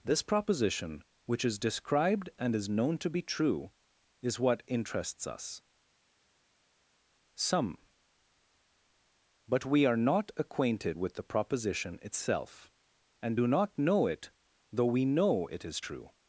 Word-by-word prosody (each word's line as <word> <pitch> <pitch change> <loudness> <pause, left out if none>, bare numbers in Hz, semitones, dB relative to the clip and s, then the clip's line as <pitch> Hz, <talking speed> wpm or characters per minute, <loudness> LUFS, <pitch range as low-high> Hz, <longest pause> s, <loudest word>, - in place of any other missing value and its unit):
This 155 - +2
proposition, 115 - 0 0.2
which 120 +2 -1
is 110 -4 0
described 160 - +1
and 120 -2 0
is 105 -2 -1
known 115 +10 +1
to 180 - -1
be 175 +1 -2
true, 155 -2 -1 0.5
is 120 -1 -2
what 125 -1 +3
interests 120 -4 -3
us; - - -8 1.7
some - - +1 1.7
but 130 +1 +1
we 145 +1 +6
are 120 -2 +4
not 140 - +3
acquainted 120 - -1
with 90 +1 -4
the - - -7
proposition 110 +1 -2
itself, - - -3 0.5
and 115 -1 -2
do 120 +1 +3
not 200 +10 +2
know 175 +8 +4
it, - - -4 0.4
though 120 - +3
we 125 +2 +3
know 160 +9 +3
it - - -10
is - - -4
true. - - -8
125 Hz, 135 wpm, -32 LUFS, 115-155 Hz, 1.7 s, we